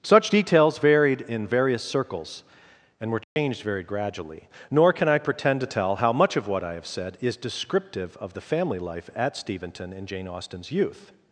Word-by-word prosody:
Such 220 +1 +7
details 165 -7 +5
varied 150 -3 +5
in 115 -2 -5
various 125 +1 +1
circles, 130 - -5 0.6
and 110 - -5
were 115 - -1
changed 135 +1 -3
very 100 -3 -4
gradually; 100 -5 -7 0.2
nor 165 +6 +7
can 170 -1 +1
I 150 - +6
pretend 140 -2 0
to 130 - -2
tell 100 -7 -1
how 115 +2 +2
much 190 +8 +4
of 105 - -2
what 95 -2 -2
I 85 -1 -6
have 85 -3 -12
said 90 0 -8
is 120 -2 -2
descriptive 125 - -4
of 95 -1 -11
the 95 - -10
family 155 - -2
life 85 -1 -9
at - - -2
Steventon 90 0 -9
in 95 0 -12
Jane 95 -1 -9
Austen's 90 0 -11
youth. - - -3
115 Hz, 190 wpm, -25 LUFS, 95-150 Hz, 0.6 s, Such